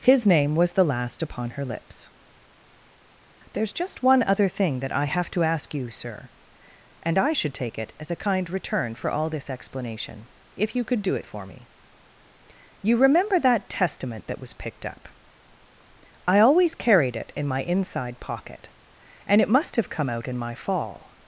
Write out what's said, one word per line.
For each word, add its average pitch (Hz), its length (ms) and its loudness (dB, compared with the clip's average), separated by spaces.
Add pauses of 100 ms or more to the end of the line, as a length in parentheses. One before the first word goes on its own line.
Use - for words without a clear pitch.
His 254 240 6
name 151 300 4
was 175 180 2
the 190 100 4
last 123 380 0
upon 120 300 -6
her 139 140 -8
lips. - 440 -8 (1400)
"There's 208 180 -2
just - 300 -4
one 254 220 6
other 196 260 2
thing 151 300 0
that 131 120 -4
I 143 140 0
have 170 240 -2
to 175 140 0
ask 160 320 -2
you, 123 160 -4
sir, - 400 -6 (720)
and 170 160 2
I 269 140 2
should 151 200 -2
take 120 240 -6
it 110 220 -8
as 151 100 -8
a 170 140 -6
kind 190 280 -2
return 170 460 -4
for - 160 -4
all 156 180 -2
this 151 200 -6
explanation, 117 800 -8 (260)
if - 180 -2
you 247 120 -2
could 226 160 0
do 185 140 0
it 110 100 -4
for 101 200 -10
me. 98 220 -16 (1120)
You 226 140 2
remember 320 460 4
that 247 280 2
Testament 123 580 -4
that 120 120 -6
was 123 140 -10
picked - 320 -10
up. - 240 -10 (1160)
I 190 140 4
always 320 360 6
carried 139 420 2
it - 180 -10
in 147 100 -2
my 135 180 -2
inside 160 580 -2
pocket, - 480 -10 (580)
and 208 140 6
it 180 80 2
must 269 260 4
have - 140 0
come 139 200 -2
out 117 200 -4
in 123 80 -4
my 120 180 -6
fall. 123 560 -4 (160)